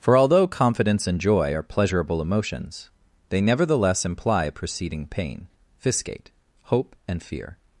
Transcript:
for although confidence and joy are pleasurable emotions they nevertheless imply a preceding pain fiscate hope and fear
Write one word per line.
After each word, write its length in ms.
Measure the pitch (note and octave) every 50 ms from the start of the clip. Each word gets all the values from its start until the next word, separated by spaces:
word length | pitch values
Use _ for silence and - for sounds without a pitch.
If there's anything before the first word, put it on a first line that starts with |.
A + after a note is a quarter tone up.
for 160 | - - B2
although 300 | C3 C3+ C3+ E3 F#3+ F#3+
confidence 580 | F3+ - - C#3+ A#2+ A#2 - G#2+ G#2 G#2 G#2 -
and 160 | F#2+ F2+ E2+
joy 320 | F2 G2+ G#2+ F#2 D#2 C#2+ D2
are 80 | D#2
pleasurable 600 | D#2 _ - G#2 G2+ F#2 F#2 F2 E2 D2 E2+ D#2+ D#2
emotions 680 | E2 G2 A2 G#2+ - - - - D#2 - - - _ _ _ _ _ _ _ _ _
they 100 | F#2+ F#2+
nevertheless 640 | G2+ A2 A#2+ C3+ F3 D#3 D#3 B2+ G2 F#2 F#2+ - -
imply 420 | F2 F2 - - A2+ A2 F#2 D#2
a 60 | D2+
preceding 540 | - - - D#2+ - - F2+ D#2+ - D2+ D2
pain 420 | - - - F2+ C#2 A1 G1+ - - _ _ _ _ _
fiscate 540 | _ - C3 A#2+ - - - - - _ - _ _ _ _ _ _ _
hope 320 | - A#2+ B2 - _ - _ _
and 140 | - F2+ E2+
fear 380 | - - - B1+ - - - _ _ _ _ _